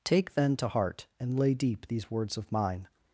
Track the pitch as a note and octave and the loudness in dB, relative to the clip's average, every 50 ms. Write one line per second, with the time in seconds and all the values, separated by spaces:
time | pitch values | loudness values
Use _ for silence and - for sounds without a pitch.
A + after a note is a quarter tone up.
0 | _ - D#3+ F#3 F#3 - - D3 C#3+ C#3 C#3 - C3 G#2+ - A#2 G2 F2+ - - | _ 4 2 2 2 0 0 0 2 2 2 0 -2 -2 0 0 0 0 -2 -8
1 | - _ _ _ B2+ B2 B2+ C3 C#3 C#3 C3+ C3 C3+ B2+ A2 - - - A#2 A2+ | -18 _ _ _ -4 -2 0 2 4 2 2 2 0 0 0 -2 -6 -4 -4 -4
2 | G2+ - A2+ A2+ A2 G#2 - A2+ G2+ _ G#2+ G#2+ G#2 F#2 F#2 F2+ F#2 - _ _ | -4 -4 -4 -4 -4 -4 -6 -8 -6 _ -2 0 0 0 -2 -6 -10 -14 _ _
3 | _ _ | _ _